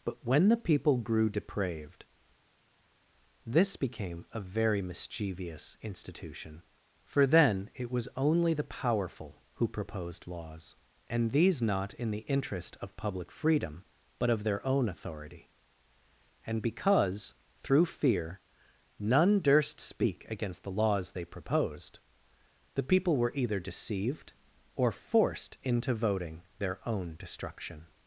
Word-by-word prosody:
But 120 - -4
when 145 - +5
the 230 - +6
people 150 - +3
grew 110 -2 +2
depraved, 90 -7 -5 1.4
this 170 +12 +4
became 100 -10 -5
a 110 - -4
very 105 +2 +1
mischievous 90 -2 -5
institution; 85 -5 -8 0.4
for 140 -1 +4
then 130 -10 +6
it 125 -2 -6
was 125 -2 -1
only 165 +4 +3
the 150 - -1
powerful 110 -11 -3
who - - +1
proposed 85 -1 -7
laws, 80 -2 -9 0.4
and 115 -1 +1
these 165 0 +5
not 100 -3 0
in 115 -2 -3
the 105 +1 -5
interest 135 -11 -2
of 100 0 -10
public 95 -3 -5
freedom 120 - 0 0.3
but 120 - +2
of 110 -2 +1
their 105 +3 -1
own 130 -3 +3
authority; 75 -3 -10 1.0
and 110 -1 -2
because, 105 - +2 0.3
through 145 +6 +5
fear, 100 - 0 0.6
none 155 - +5
durst 150 0 +4
speak 95 -6 -1
against 100 -4 -4
the 100 - -6
laws 100 -2 +1
they 90 -3 -6
proposed, 85 - -3 0.7
the 135 - -1
people 180 +1 +3
were 120 0 +1
either 115 -8 0
deceived 100 - -3 0.4
or - - +3
forced - - +1
into 125 0 +1
voting 95 -7 -2
their 95 -1 -3
own 95 -8 -3
destruction. 85 -1 -6
110 Hz, 130 wpm, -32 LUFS, 95-135 Hz, 1.4 s, the